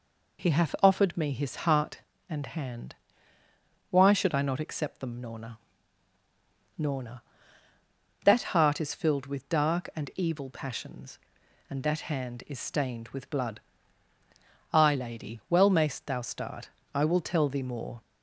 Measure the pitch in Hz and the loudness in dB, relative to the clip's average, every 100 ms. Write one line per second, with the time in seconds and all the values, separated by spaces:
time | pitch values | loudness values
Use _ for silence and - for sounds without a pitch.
0 | _ _ _ _ 175 147 165 - 196 - | _ _ _ _ 0 2 0 6 4 6
1 | 196 175 147 123 139 - - 151 147 - | 0 2 -2 -2 -4 -2 2 2 2 -8
2 | _ _ _ 147 135 170 131 120 123 - | _ _ _ -6 -6 -6 -6 -8 -12 -16
3 | _ _ _ _ _ _ _ _ _ 185 | _ _ _ _ _ _ _ _ _ 6
4 | 190 208 175 139 143 131 151 - 151 _ | 6 6 2 2 0 -2 -6 -6 -6 _
5 | 123 120 120 113 113 113 _ _ _ _ | -8 -6 -8 -10 -10 -14 _ _ _ _
6 | _ _ _ _ _ _ _ - 147 135 | _ _ _ _ _ _ _ -4 -4 -4
7 | 120 120 _ _ _ - _ _ _ _ | -8 -14 _ _ _ -20 _ _ _ _
8 | _ _ - 233 - 175 151 147 151 - | _ _ 4 4 2 4 4 2 -4 0
9 | 160 143 135 139 _ 156 151 175 - - | 0 0 -2 -8 _ 0 2 0 -4 -8
10 | 143 - 170 151 135 - 135 - 120 - | -6 -2 -2 -2 -8 -8 -8 -8 -10 -14
11 | 131 - _ _ _ _ _ 139 139 156 | -14 -18 _ _ _ _ _ -4 -2 -4
12 | - 139 123 120 - 127 - 156 135 117 | -4 -4 -4 -10 -10 -10 -4 -2 -2 -4
13 | 113 139 - 143 120 107 _ _ _ _ | -8 -10 -4 -4 -2 -6 _ _ _ _
14 | _ _ _ _ _ _ _ 160 156 139 | _ _ _ _ _ _ _ 4 6 4
15 | 120 117 117 113 _ 175 196 180 156 - | -4 -8 -8 -10 _ 4 6 6 2 -2
16 | - 127 120 - 113 - - _ _ 139 | -4 -4 -4 -8 -8 -8 -14 _ _ 0
17 | 156 175 - 175 147 139 127 120 120 117 | 2 2 0 0 2 0 -4 -6 -8 -10
18 | _ _ | _ _